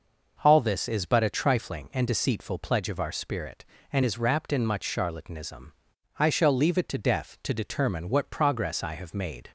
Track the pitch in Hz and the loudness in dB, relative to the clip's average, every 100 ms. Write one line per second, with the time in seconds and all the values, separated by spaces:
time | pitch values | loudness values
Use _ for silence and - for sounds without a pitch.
0 | _ _ _ - 147 151 113 95 - 110 | _ _ _ 2 6 6 6 -2 -2 -2
1 | 87 120 107 - 147 123 - 78 67 131 | 2 2 2 0 0 0 -2 -10 -6 -2
2 | 120 110 - 104 - 92 - 117 98 90 | 0 0 0 -2 -2 -6 0 0 0 -4
3 | 80 - - 92 78 - - - _ 139 | -4 -4 -6 -6 -6 -12 -20 -20 _ 0
4 | 127 113 117 151 - 139 113 104 - - | 0 2 0 0 0 0 0 -2 -2 -2
5 | 90 80 - 80 76 62 67 _ _ _ | -2 -4 -8 -10 -10 -12 -16 _ _ _
6 | _ - 156 - 156 131 156 175 - 120 | _ 0 0 4 4 4 2 2 -2 -2
7 | 123 92 - - - 113 107 - 135 85 | 0 0 -2 -10 -6 -4 -4 0 0 0
8 | 90 135 - - 147 127 85 - - 80 | 0 -2 -2 0 0 2 -2 -4 -6 -6
9 | 85 101 90 62 - | -6 -4 -4 -6 -12